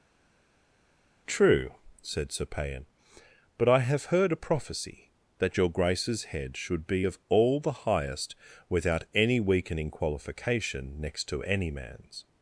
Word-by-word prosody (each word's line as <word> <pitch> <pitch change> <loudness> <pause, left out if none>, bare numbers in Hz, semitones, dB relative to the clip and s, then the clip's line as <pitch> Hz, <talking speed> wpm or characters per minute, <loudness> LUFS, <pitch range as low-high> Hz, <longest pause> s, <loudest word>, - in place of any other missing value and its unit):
"True," 65 -2 +5 0.3
said - - -5
Sir - - -3
Payan; 70 -4 -7 0.7
"but 120 - +2
I 125 +1 +9
have 135 +2 0
heard 185 +1 +3
a 160 - +1
prophecy, - - -4 0.3
that 95 +1 0
your 90 -2 +4
grace's 90 +6 0
head 65 -1 -8
should 85 +1 -4
be 95 0 +1
of 95 - -2
all 130 +6 +5
the 150 -5 -4
highest 70 -2 -1 0.3
without 85 -2 0
any 115 +4 +5
weakening 90 -6 0
qualification 75 - -4
next 75 -1 -5
to - - -4
any 95 -4 0
man's. 70 -3 -13
90 Hz, 135 wpm, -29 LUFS, 75-120 Hz, 0.7 s, I